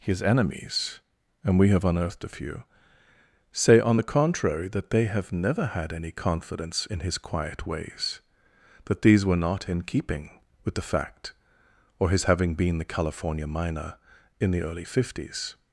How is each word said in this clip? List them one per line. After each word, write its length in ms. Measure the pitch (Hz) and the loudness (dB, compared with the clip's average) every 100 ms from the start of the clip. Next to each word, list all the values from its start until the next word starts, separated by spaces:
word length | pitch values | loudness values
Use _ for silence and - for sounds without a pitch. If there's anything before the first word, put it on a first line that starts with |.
His 200 | - 92 | -2 0
enemies, 760 | 95 131 92 - - - - - _ _ _ _ | 4 4 2 -4 -8 -6 -6 -12 _ _ _ _
and 160 | - 92 | 2 6
we 100 | 98 | 6
have 160 | 95 | 6
unearthed 380 | 92 85 87 - | 2 0 -2 -6
a 40 | - | -14
few, 360 | - 73 - - _ _ _ _ _ _ _ _ | -10 -10 -10 -16 _ _ _ _ _ _ _ _
say, 280 | - - 113 | 0 8 8
on 200 | 113 113 | 8 2
the 80 | |
contrary, 640 | - 147 156 175 90 78 92 | 2 2 2 2 -2 -2 -4
that 220 | 101 - | -6 0
they 160 | 113 110 | 0 2
have 260 | 104 90 | -2 -4
never 340 | 90 95 165 151 | -2 0 0 -2
had 260 | 92 80 | -4 -6
any 200 | 82 82 | -6 -8
confidence 760 | - 95 85 - - 82 - - | -4 -2 -2 -4 -10 -6 -6 -6
in 140 | 87 | -6
his 180 | 95 - | -4 -6
quiet 480 | - 82 76 - 87 | -6 -4 -4 -8 -8
ways; 540 | 80 82 - - - _ _ _ _ _ - | -6 -8 -10 -10 -10 _ _ _ _ _ -20
that 180 | - 101 | -6 4
these 240 | 110 107 98 | 8 8 6
were 80 | |
not 340 | 87 85 98 - | 0 0 -4 -4
in 140 | 87 | -4
keeping 560 | - 131 - 73 76 - _ _ | -2 -4 -2 -8 -8 -20 _ _
with 140 | - 92 | -6 -6
the 60 | |
fact 500 | - 78 71 - - _ _ _ _ _ _ _ | -2 -4 -4 -12 -18 _ _ _ _ _ _ _
or 120 | 90 | 2
his 140 | 95 | 2
having 300 | - 87 90 | 2 2 2
been 240 | 80 87 82 | 2 0 0
the 60 | |
California 600 | 80 - 78 - 85 78 76 | -4 -2 -4 -4 -6 -4 -4
miner 500 | 80 85 78 80 - _ - _ _ | -4 -4 -6 -10 -14 _ -20 _ _
in 140 | 98 | 0
the 100 | 87 | 0
early 220 | 80 85 | -2 -8
fifties. 720 | 85 127 120 - 73 - - - _ | -4 -2 -2 -6 -10 -10 -12 -14 _